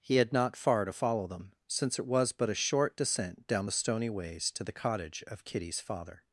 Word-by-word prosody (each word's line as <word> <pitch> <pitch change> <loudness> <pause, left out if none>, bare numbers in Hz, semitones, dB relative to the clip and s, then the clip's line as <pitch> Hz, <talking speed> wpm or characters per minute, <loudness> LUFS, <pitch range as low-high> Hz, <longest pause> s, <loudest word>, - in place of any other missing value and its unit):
He 130 - +2
had 125 -2 +6
not 125 -1 +3
far 105 -4 +3
to 95 - -5
follow 115 -6 0
them, 90 +2 -12
since 130 -4 0
it - - -4
was 130 -1 +4
but 120 -2 0
a 105 - -1
short 140 +9 +3
descent 115 -8 0
down 100 -4 0
the 100 - -4
stony 115 0 +1
ways 85 -6 -2
to - - -6
the - - -7
cottage - - -4
of - - -12
Kitty's 85 -1 -4
father. - - -9
115 Hz, 230 wpm, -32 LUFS, 95-125 Hz, -, had